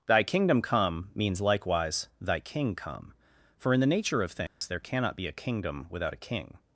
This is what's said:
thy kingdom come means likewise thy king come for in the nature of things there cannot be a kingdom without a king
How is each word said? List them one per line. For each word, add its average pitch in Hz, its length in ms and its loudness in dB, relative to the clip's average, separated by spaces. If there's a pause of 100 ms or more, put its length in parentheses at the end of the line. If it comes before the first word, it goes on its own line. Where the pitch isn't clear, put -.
thy 110 160 6
kingdom 170 400 4
come 92 500 0
means 101 280 0
likewise 90 640 2 (120)
thy 90 200 0
king 127 360 -2
come 58 380 -12 (460)
for 127 120 0
in 127 100 4
the 135 120 4
nature 165 300 0
of 87 80 -4
things - 360 -8
there 87 120 -6
cannot 123 360 -4
be 90 120 -6
a 76 40 -6
kingdom 82 600 -4
without 85 220 -4
a - 80 -14
king - 360 -8 (180)